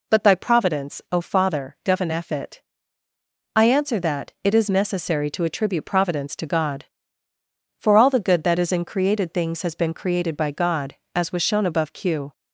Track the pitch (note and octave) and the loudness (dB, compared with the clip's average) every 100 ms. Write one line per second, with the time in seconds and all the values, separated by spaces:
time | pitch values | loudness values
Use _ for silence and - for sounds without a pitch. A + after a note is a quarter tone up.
0 | _ G#3+ G#3 F#3+ - A#3+ G3 D3 C#3 - | _ 2 4 2 2 2 2 -2 -6 -10
1 | _ F3 - F#3+ F#3 D#3 C3+ _ - F#3 | _ -4 0 0 0 -2 -8 _ -2 -2
2 | E3+ D#3+ - D3 - - _ _ _ _ | -2 -4 -4 -8 -8 -16 _ _ _ _
3 | _ _ _ _ _ A3 A3+ C4+ D4 G#3+ | _ _ _ _ _ 2 4 2 0 -2
4 | D#3+ C#3+ - _ G3+ A3 G#3 F#3+ G#3 - | -2 -4 -8 _ 2 2 2 0 0 -4
5 | - D3+ D3 - E3 - G#3+ F3 - F#3+ | -2 0 -2 -2 -4 -2 -2 -2 -2 0
6 | F#3+ D3+ C#3 - D3+ E3 D3+ C3+ - _ | 0 -2 -6 -8 -4 -2 -2 -6 -12 _
7 | _ _ _ _ _ _ _ _ G#3+ G#3 | _ _ _ _ _ _ _ _ 4 6
8 | C4 C4 F#3+ F3 E3+ E3+ F3 F3 E3+ G3 | 6 4 2 2 2 0 0 -2 -2 -2
9 | F#3 G#3 E3 F3+ E3 E3 F3 - E3 D#3+ | 0 0 -2 -2 -2 -2 -6 -2 -4 -2
10 | F#3 F3 E3+ D#3 D3+ D3 F3 D#3+ C#3 - | -2 -2 -2 -2 -4 0 -2 -2 -6 -12
11 | _ F#3 E3+ F3+ - G#3 G3 D#3+ D#3 - | _ -4 -2 -4 -2 0 0 -2 -4 -4
12 | F#3 D#3 C3+ _ _ | -2 -2 -6 _ _